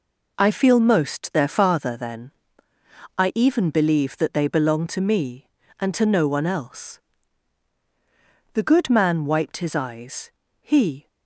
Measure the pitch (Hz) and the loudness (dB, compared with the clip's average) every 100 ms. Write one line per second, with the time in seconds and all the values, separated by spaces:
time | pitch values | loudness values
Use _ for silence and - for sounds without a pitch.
0 | _ _ _ - 202 - 262 247 226 214 | _ _ _ 0 0 4 4 6 4 2
1 | 143 - - 160 147 - 190 160 127 117 | 0 -8 -4 -2 0 2 2 2 -4 -6
2 | 120 117 127 _ _ _ _ _ _ - | -8 -10 -14 _ _ _ _ _ _ -20
3 | - - 185 226 254 247 175 156 156 151 | -12 -2 -2 2 2 2 0 2 2 2
4 | 135 - 160 151 147 160 151 156 165 - | 0 -2 -2 0 0 0 0 0 -4 -4
5 | 196 214 131 123 _ _ _ _ 196 - | -2 -2 -4 -10 _ _ _ _ -6 0
6 | 214 196 151 143 160 185 127 - - - | 0 2 2 0 -2 -4 -8 -16 -20 -20
7 | _ _ _ _ _ _ _ _ _ _ | _ _ _ _ _ _ _ _ _ _
8 | _ _ _ _ _ - 196 330 - 233 | _ _ _ _ _ -6 2 2 4 2
9 | 185 165 143 156 156 - 170 156 127 117 | 2 0 0 -2 -2 -6 -4 -4 -4 -10
10 | 127 - - _ _ _ _ 294 196 135 | -14 -16 -18 _ _ _ _ 2 2 -4
11 | _ _ | _ _